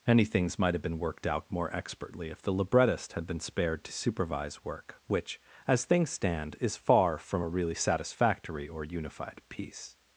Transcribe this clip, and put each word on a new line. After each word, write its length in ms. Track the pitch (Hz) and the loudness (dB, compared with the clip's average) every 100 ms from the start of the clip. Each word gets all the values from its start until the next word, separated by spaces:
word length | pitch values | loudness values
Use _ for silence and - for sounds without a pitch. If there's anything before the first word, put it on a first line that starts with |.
| - | 6
Many 180 | 117 | 6
things 320 | 107 98 87 - | 6 2 0 2
might 160 | 92 | 2
have 100 | 85 | 2
been 160 | 82 82 | -2 -2
worked 300 | 82 - 85 | -4 -2 -2
out 240 | 76 - | -2 -2
more 240 | 87 85 | -4 -2
expertly 540 | 90 - - - - 80 | -4 -8 -12 -12 -8 -10
if 120 | 80 | -6
the 120 | - | -2
librettist 600 | 95 92 123 127 80 - | 0 4 4 4 0 -6
had 140 | - 87 | -8 -6
been 140 | 82 | -6
spared 420 | - - 85 80 | -4 -2 -2 -2
to 80 | - | -8
supervise 720 | - 123 107 85 71 73 - | -4 -4 -2 -4 -4 -6 -8
work, 380 | 85 73 - - - | -10 -10 -14 -20 -2
which 340 | 95 - - _ - - | -2 -2 -14 _ -8 0
as 160 | 123 | 0
things 260 | - 175 165 | 4 2 2
stand 460 | - 95 80 76 - | 0 0 0 -4 -4
is 160 | 113 - | -4 -2
far 400 | - 120 92 76 | 4 6 6 0
from 240 | - 92 | -4 -2
a 80 | 85 | 0
really 260 | 90 85 | 0 0
satisfactory 960 | 80 - 82 78 - 117 98 - 78 73 | 0 0 0 -2 2 2 2 -6 -8 -8
or 160 | 80 | -8
unified 580 | 76 85 76 - - - _ | -6 -4 -6 -8 -12 -12 _
piece. 480 | - 98 - - - _ | -10 -10 -12 -18 -20 _